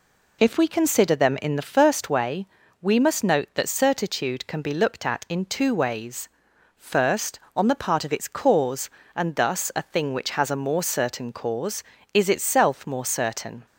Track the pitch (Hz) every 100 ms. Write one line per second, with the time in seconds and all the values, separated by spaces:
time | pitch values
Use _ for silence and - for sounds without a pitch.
0 | _ _ _ _ 226 - 330 - 320 -
1 | 175 147 135 135 151 143 - 262 302 277
2 | - 139 120 165 196 _ _ _ 180 226
3 | 285 - 196 147 - - - - 269 269
4 | 196 - 135 127 - 156 147 147 226 -
5 | 131 117 - 170 190 - 269 208 127 113
6 | 117 120 - _ _ _ _ _ - 147
7 | 127 208 - - _ - 214 277 - 160
8 | 147 147 - - 277 180 127 135 - _
9 | _ - 175 135 120 180 - - - 175
10 | 143 131 - - 139 139 135 165 170 -
11 | 120 - 120 - 120 113 180 - - _
12 | _ 208 190 - - 269 185 - - 131
13 | 123 - 113 - 113 117 _